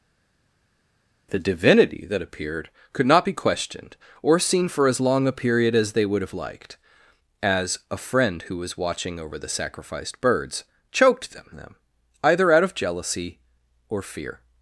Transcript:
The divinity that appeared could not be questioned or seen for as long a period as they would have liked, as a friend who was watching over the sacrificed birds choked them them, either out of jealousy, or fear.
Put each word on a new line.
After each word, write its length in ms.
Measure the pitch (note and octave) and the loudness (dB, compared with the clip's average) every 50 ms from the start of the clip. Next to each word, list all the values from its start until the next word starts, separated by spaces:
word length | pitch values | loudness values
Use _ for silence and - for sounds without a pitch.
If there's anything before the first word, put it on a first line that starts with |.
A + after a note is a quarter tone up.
| _ _ _ _ _ _ _ _ _ _ _ _ _ _ _ _ _ _ _ _ _ _ _ _ _ _ | _ _ _ _ _ _ _ _ _ _ _ _ _ _ _ _ _ _ _ _ _ _ _ _ _ _
The 100 | - F#2+ | -6 -2
divinity 640 | D#2+ G2 F#2 D#2+ F2+ B2+ G3 A#3 A2+ - - - - F2 | -2 -2 -2 2 4 6 6 6 6 4 0 -12 -8 -6
that 120 | G2+ F#2+ | -4 -6
appeared 480 | E2+ - - - D#2 D2+ D#2+ E2 D#2 - _ _ - _ | -6 -8 -10 -10 -8 -8 -6 -8 -10 -12 _ _ -20 _
could 140 | - - C3 | -2 0 4
not 200 | B2 D3+ F3+ F3 | 4 4 4 4
be 100 | G3+ D#3+ | 0 -6
questioned 640 | - - A2 F2 - - - - - - - - _ - - - - | 0 0 0 0 0 -6 -10 -12 -16 -16 -18 -20 _ -20 -20 -20 -4
or 180 | - C#3+ D#3 F3+ | 2 2 2 4
seen 280 | - - F#3+ F#3 F3+ - | 2 0 2 2 0 0
for 200 | - D3 C#3 C3 | 0 2 2 2
as 120 | B2 - | 2 2
long 280 | B2+ B2+ C3 C3+ C3+ C3+ | 0 2 2 2 2 0
a 40 | |
period 420 | B2 - - A#2+ A#2 A#2+ A#2 A2+ A#2 | -2 -2 -2 0 2 2 2 4 4
as 180 | A2+ G#2+ G2+ | 2 0 2
they 140 | - A2+ G#2+ | 0 0 0
would 160 | G2+ G2+ G2 | 2 0 -2
have 120 | F#2+ - - | -2 -4 -8
liked, 440 | F2+ D2+ - - - - - - _ _ _ _ _ _ _ _ _ _ _ _ _ | -10 -8 -10 -12 -14 -20 -20 -20 _ _ _ _ _ _ _ _ _ _ _ _ _
as 360 | - G2 F#2+ F#2 F#2 F2+ - - _ _ | 0 0 0 0 0 -2 -6 -8 _ _
a 80 | - G2 | -10 -10
friend 440 | - - - C3 C3 G#2 F2 E2 | -8 -2 0 2 2 2 -2 -6
who 160 | - - F#2+ F2 | -8 -8 -6 -6
was 200 | F2 F2 - - | -6 -8 -6 -4
watching 420 | F2 F2 E2+ - - F#2 F2 E2 | -4 -4 -4 -4 -6 -8 -8 -8
over 180 | D#2+ D#2 D#2 D2+ | -10 -10 -10 -10
the 100 | C#2+ - | -8 -8
sacrificed 720 | - - E2 D2 - - D2+ - - C#2+ D2+ - - _ | -6 -6 -6 -8 -10 -14 -12 -10 -10 -8 -8 -10 -10 _
birds 440 | - B2+ A2 D#2+ C#2 C2 - - - _ _ _ _ _ | 2 2 2 2 -2 -6 -10 -12 -12 _ _ _ _ _
choked 440 | - - C4 C4+ B3 B3+ - - - | 2 4 4 4 4 2 -8 -16 -16
them 100 | - - - | -20 -20 -18
them, 240 | - - - - - _ _ _ _ _ _ _ _ _ - | -18 -18 -18 -18 -20 _ _ _ _ _ _ _ _ _ 2
either 260 | D3 E3+ F3+ F#3+ F3 | 2 4 4 4 6
out 140 | D#3 D#3+ F#3 | 6 6 4
of 100 | F#3 - | 2 -2
jealousy, 640 | - G2 F2+ F2 F2+ F2+ - - F#2+ F2 F2 - _ _ _ _ _ _ _ _ _ _ _ | -4 -4 -4 -4 -4 -6 -6 -6 -6 -8 -8 -12 _ _ _ _ _ _ _ _ _ _ _
or 120 | A2+ G2 | -6 -6
fear. 380 | F#2 - - - D2 A#1+ - - _ _ _ _ | -6 -8 -10 -10 -10 -10 -12 -14 _ _ _ _